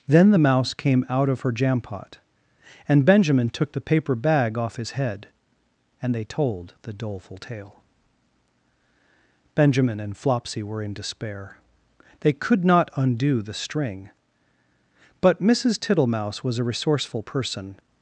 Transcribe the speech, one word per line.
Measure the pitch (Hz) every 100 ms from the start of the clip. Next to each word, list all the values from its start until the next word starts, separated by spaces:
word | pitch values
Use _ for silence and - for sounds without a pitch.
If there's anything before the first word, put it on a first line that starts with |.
| -
Then | 156 196
the | 202
mouse | 143 131 120
came | - 143 127 127
out | 127 139
of | 127
her | 131
jam | 117 131 127
pot, | - 98 - - _ _ _ _ - - -
and | 143 139
Benjamin | 208 156 135 117
took | - 147
the | 135
paper | - 156 151 117
bag | 147 156 117 113
off | 117 -
his | 113
head, | 135 131 104 - _ _ _ _ _ _ _
and | 123
they | 117
told | 107 - 139 95 87 _
the | -
doleful | 101 110 95 - 95
tale. | - 110 101 _ _ _ _ _ _ _ _ _ _ _ _ _ _ _ _ _ _ -
Benjamin | 143 131 127 104
and | 104 101
Flopsy | 143 120 - 113
were | 104 110
in | 104
despair, | 101 - - 113 101 98 - _ _ _ _ _ _
they | 151
could | 143 - 233 175
not | 175 160 -
undo | 131 117 143 123
the | 104
string. | 101 - 151 135 95 95 _ _ _ _ _ _ _ _ _ _ _
But | 185 170
Missus | 190 240 254 202
Tittlemouse | - 180 127 113 104 -
was | 131 117
a |
resourceful | 120 113 - 143 - 117
person. | - 139 117 - 98 98 _ _